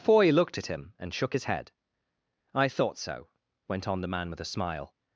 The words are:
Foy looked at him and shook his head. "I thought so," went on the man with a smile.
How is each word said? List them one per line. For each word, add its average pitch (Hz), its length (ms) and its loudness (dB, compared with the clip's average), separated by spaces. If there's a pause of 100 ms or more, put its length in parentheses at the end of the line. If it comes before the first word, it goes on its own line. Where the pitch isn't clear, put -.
Foy 214 300 6
looked 160 260 2
at 98 80 -6
him 78 320 -8
and 90 160 -8
shook - 220 -2
his 131 120 -2
head. 80 280 -4 (800)
"I 135 160 2
thought 110 300 0
so," 69 300 -10 (380)
went 95 200 -2
on 95 160 0
the 90 40 -4
man 90 220 -4
with 82 100 -8
a 85 60 -8
smile. 82 480 -6 (220)